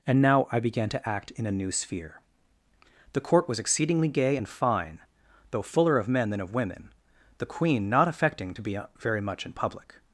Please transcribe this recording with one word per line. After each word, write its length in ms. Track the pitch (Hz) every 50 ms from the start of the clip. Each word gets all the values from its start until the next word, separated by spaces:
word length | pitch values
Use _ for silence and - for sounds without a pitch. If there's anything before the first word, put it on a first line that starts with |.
| _
And 140 | - 131 135
now 260 | 135 135 139 139 131 -
I 80 | - 120
began 300 | 113 117 - 120 107 107
to 200 | - 131 -
act 240 | 117 104 101 - -
in 160 | - - 113
a 40 | 104
new 200 | 98 95 95 95
sphere. 500 | 92 - - - 104 87 82 76 - - _ _ _ _ _ _ _ _ _ _ _ _ _ _ _ _ _ -
The 80 | - 139
court 280 | - - 170 175 175 -
was 100 | 117 107
exceedingly 500 | 113 - - - 156 156 170 160 160 156
gay 280 | - 147 131 131 143
and 140 | 131 107 -
fine, 520 | - - 139 123 110 95 85 78 78 - - _ _ _ _ _ _ _ _ _
though 120 | - 110
fuller 340 | 98 - - 165 170 165 147
of 120 | 123 98 113
men 220 | 127 131 117 104
than 100 | 104 101
of 140 | 95 90 107
women, 360 | 127 120 90 - - - - - _ _ _ _ _ _ _ _ _
the 80 | -
queen 420 | - - - 165 170 147 113 98 101
not 200 | 117 135 165 175
affecting 440 | 160 - 165 151 - - 95 92 87
to 80 | -
be 160 | 104 107 98 104 - - _
very 240 | - - 120 110 104
much 240 | 101 101 92 - -
in 80 | - -
public. 420 | - - 107 - - - - - - _ _